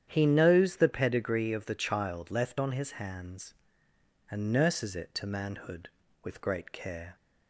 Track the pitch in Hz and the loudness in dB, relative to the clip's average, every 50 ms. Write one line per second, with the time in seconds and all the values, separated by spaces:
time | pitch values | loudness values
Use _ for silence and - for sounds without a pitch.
0 | _ _ - 151 151 147 147 151 160 170 180 180 190 180 - - 165 151 - - | _ _ 2 4 6 6 6 8 8 8 8 6 6 4 4 2 2 2 4 2
1 | 135 123 120 120 113 - 113 113 113 113 110 107 98 - 107 - - - 104 104 | 0 2 2 0 0 0 -2 0 0 0 -2 -4 -4 -6 -6 -6 -2 -2 -2 -2
2 | 101 95 87 85 85 - 95 117 123 - - - 135 135 127 135 143 - - - | -2 -2 -4 -6 -8 -4 -2 -2 -2 -2 -2 -4 -2 -2 -2 -4 -6 -8 -8 -10
3 | 104 95 92 92 90 90 92 92 - - _ _ _ _ _ _ _ _ _ _ | -8 -8 -8 -10 -10 -12 -12 -14 -16 -18 _ _ _ _ _ _ _ _ _ _
4 | _ _ _ _ _ _ 107 104 104 107 113 131 156 175 165 - 120 101 92 87 | _ _ _ _ _ _ -6 -4 -2 0 2 4 4 2 0 -2 -8 -8 -8 -10
5 | 82 _ _ - - 101 101 98 98 101 98 - - - 90 85 87 - _ _ | -10 _ _ -8 -6 -4 -4 -4 -4 -6 -8 -10 -10 -12 -12 -12 -14 -20 _ _
6 | _ _ _ _ _ 101 - - - 104 95 87 - - - - - 95 87 82 | _ _ _ _ _ -12 -12 -6 -4 -4 -4 -4 -6 -12 -16 -12 -10 -8 -8 -8
7 | 85 90 - _ _ _ _ _ _ | -12 -14 -18 _ _ _ _ _ _